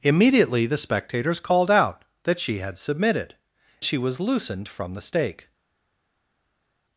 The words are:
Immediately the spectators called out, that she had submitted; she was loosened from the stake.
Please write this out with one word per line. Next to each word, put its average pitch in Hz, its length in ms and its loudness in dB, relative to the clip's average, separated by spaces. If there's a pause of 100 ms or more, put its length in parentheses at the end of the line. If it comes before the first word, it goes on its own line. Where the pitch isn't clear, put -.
Immediately 156 600 4
the 135 140 -2
spectators 123 600 -2
called 180 300 2
out, 170 360 2 (180)
that 175 160 0
she 107 200 -4
had 95 200 -8
submitted; 151 560 -2 (480)
she - 140 -2
was 127 220 -2
loosened 175 500 -4
from 90 240 -8
the 101 80 -10
stake. 131 460 -4 (1500)